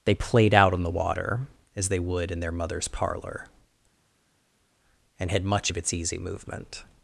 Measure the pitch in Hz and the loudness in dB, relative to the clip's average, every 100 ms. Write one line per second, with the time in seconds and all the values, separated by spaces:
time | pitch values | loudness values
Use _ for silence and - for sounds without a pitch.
0 | - 101 - 120 107 101 98 90 87 85 | 0 0 2 6 8 8 6 4 0 0
1 | 85 87 90 117 135 _ _ - 95 92 | 0 -2 -2 -4 -6 _ _ -6 -2 0
2 | 87 90 87 85 85 85 82 87 - - | 0 -2 -2 -2 -4 -2 -4 -4 -6 -2
3 | - - - - - _ _ _ _ _ | -2 -2 -8 -12 -14 _ _ _ _ _
4 | _ _ _ _ _ _ _ _ _ _ | _ _ _ _ _ _ _ _ _ _
5 | _ _ 90 98 95 101 - 87 - 87 | _ _ -2 0 2 0 0 -4 -4 -4
6 | 82 87 90 92 - - - - - _ | -4 -6 -8 -10 -10 -12 -12 -16 -18 _